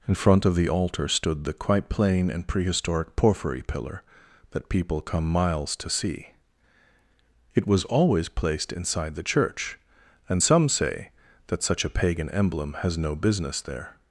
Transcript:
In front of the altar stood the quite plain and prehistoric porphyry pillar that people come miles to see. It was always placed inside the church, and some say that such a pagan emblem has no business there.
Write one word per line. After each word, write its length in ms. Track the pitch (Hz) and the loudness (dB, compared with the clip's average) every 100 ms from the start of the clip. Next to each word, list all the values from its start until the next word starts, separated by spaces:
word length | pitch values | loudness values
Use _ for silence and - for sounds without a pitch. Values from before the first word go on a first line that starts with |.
| - | 0
In 80 | |
front 300 | 95 104 95 | 4 6 6
of 100 | 98 | 6
the 120 | 87 85 | 2 2
altar 400 | 87 90 - 73 | 2 0 -2 -2
stood 360 | - - 78 | -2 -2 -2
the 100 | 76 | -6
quite 360 | - - 101 - | -4 0 0 0
plain 400 | - 101 92 90 | 0 2 2 0
and 180 | 87 87 | -2 -4
prehistoric 680 | 98 90 85 - 82 82 - | -2 0 -2 -2 -4 -4 2
porphyry 460 | 113 98 - 64 | 4 4 -4 -6
pillar 400 | - - 62 - _ - - - _ | -6 -8 -8 -12 _ -20 -20 -20 _
that 160 | - - | -10 -2
people 340 | 95 85 78 | -2 0 -4
come 260 | - 85 80 | -2 -2 0
miles 480 | 87 90 78 71 - | 0 0 -2 -4 -8
to 140 | 85 | -6
see. 400 | - 101 - - _ _ _ _ _ _ _ _ _ _ _ _ | -4 -4 -6 -12 _ _ _ _ _ _ _ _ _ _ _ _
It 140 | - 104 | -2 2
was 160 | 98 | 2
always 440 | - 123 170 92 82 | 2 2 4 2 0
placed 440 | - 82 78 - | -2 -2 -2 -6
inside 440 | 87 90 87 78 78 | -6 -4 -4 -4 -6
the 60 | |
church, 560 | 80 151 123 - - - _ _ _ _ - | -2 0 0 -4 -12 -12 _ _ _ _ -2
and 140 | 90 | 0
some 280 | - 165 151 | 4 4 4
say 420 | - 76 50 - _ _ _ - | 0 -2 -4 -12 _ _ _ -6
that 140 | 87 | -4
such 220 | - 87 | -2 -2
a 60 | - | 0
pagan 400 | - 90 82 78 | 0 0 0 -4
emblem 440 | 95 98 82 73 - | 0 0 0 -6 -4
has 160 | 90 82 | -4 -2
no 200 | 78 76 | -2 0
business 440 | 101 101 71 - | 0 0 -4 -6
there. 380 | - 65 76 - _ | -8 -10 -12 -18 _